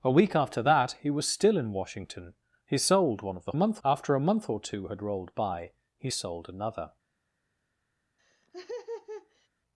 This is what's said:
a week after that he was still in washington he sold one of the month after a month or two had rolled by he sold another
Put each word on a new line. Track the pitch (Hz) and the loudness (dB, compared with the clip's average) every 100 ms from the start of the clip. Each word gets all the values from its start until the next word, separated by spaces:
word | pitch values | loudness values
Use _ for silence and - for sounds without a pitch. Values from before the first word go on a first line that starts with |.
a | 131 | 6
week | 135 202 | 6 6
after | 160 131 - | 2 0 0
that | 120 151 123 - | 4 4 4 -2
he | 143 | -2
was | 147 147 | -2 -2
still | - 202 196 | 4 4 4
in | 113 | 0
washington | 95 92 104 92 - 87 _ _ _ | -4 -6 -10 -12 -14 -16 _ _ _
he | _ 139 | _ 0
sold | - 190 170 104 | 4 4 4 0
one | 98 92 | -4 -6
of | |
the | - | -4
month | 147 214 214 | 0 0 2
after | 139 139 - | 0 0 2
a | 139 | 2
month | 151 214 - | 2 0 -2
or | 107 | -6
two | - 104 92 | -6 -8 -6
had | 98 | -6
rolled | 104 98 90 | -4 -4 -6
by | - 104 87 85 _ _ _ | -4 -2 -4 -8 _ _ _
he | 135 | -6
sold | - 95 85 85 | -6 -6 -8 -10
another | 92 110 101 80 _ _ _ _ _ _ _ _ _ _ _ _ _ _ _ _ 359 - 466 427 453 - 415 _ _ _ _ _ | -6 -6 -6 -12 _ _ _ _ _ _ _ _ _ _ _ _ _ _ _ _ -20 -12 -12 -10 -12 -10 -14 _ _ _ _ _